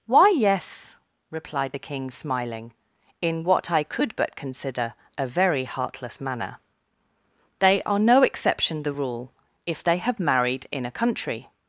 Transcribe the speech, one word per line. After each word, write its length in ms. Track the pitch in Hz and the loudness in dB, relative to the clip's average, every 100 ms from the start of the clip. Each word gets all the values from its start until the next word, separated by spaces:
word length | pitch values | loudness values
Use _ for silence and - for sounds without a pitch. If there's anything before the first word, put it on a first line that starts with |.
| - | 6
"Why, 220 | 262 403 | 6 8
yes," 680 | 339 208 196 - - - - _ _ _ | 6 4 2 -2 -8 -10 -14 _ _ _
replied 440 | 156 - 143 135 | -12 -6 -4 -2
the 80 | 139 | -6
king 320 | - 139 131 | -8 -6 -6
smiling, 640 | - 151 127 120 113 117 _ _ _ _ _ | -8 -4 -4 -4 -8 -12 _ _ _ _ _
in 220 | 170 165 | -4 -2
what 280 | 165 180 - | 2 0 2
I 120 | 165 | -2
could 320 | 151 - 277 | 0 -2 -4
but 200 | - - | -2 -4
consider 580 | - 139 131 139 127 117 - _ - | -4 -8 -6 -6 -4 -6 -6 _ -6
a 100 | 131 | -4
very 380 | 147 190 143 | 0 0 0
heartless 560 | 127 - 127 - 123 - | -4 -4 -6 -6 -12 -8
manner, 380 | 135 123 101 - _ _ _ _ _ _ _ _ _ _ | -6 -6 -8 -10 _ _ _ _ _ _ _ _ _ _
"they 240 | 190 196 | 2 4
are 160 | - 202 | 0 2
no 240 | 214 254 | 6 6
exception 600 | 269 - 202 - - 156 | 6 2 0 0 -2 -2
the 100 | 147 | -4
rule 400 | 143 135 120 127 _ _ _ | -2 -4 -4 -10 _ _ _
if 180 | - 160 | -8 -2
they 140 | - 175 | 0 0
have 220 | 214 233 | 0 0
married 480 | 160 131 123 131 - | 2 4 2 -2 -6
in 140 | 135 | -6
a 60 | 123 | -6
country." 580 | - 240 - - 117 - _ | -2 -2 0 -4 -6 -10 _